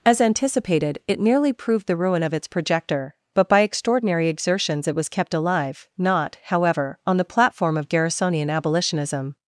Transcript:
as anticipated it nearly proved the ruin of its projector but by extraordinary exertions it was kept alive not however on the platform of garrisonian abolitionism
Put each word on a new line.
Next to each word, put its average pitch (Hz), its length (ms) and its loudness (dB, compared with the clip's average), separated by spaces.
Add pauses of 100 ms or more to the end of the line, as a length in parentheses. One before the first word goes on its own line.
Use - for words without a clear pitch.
as 233 160 4
anticipated 214 760 0 (100)
it 139 120 -2
nearly 269 340 2
proved 226 320 -2
the 185 100 0
ruin 175 280 0
of 156 100 -2
its 156 140 -6
projector 160 640 -2 (220)
but 190 120 4
by 202 140 6
extraordinary 208 680 0
exertions 160 580 -2
it 151 80 -2
was 160 120 -2
kept - 240 -4
alive 160 640 -2
not 180 500 0
however 165 600 0
on 185 120 2
the 185 80 0
platform 185 520 0
of 151 100 -4
garrisonian 165 640 0
abolitionism 151 840 -2 (200)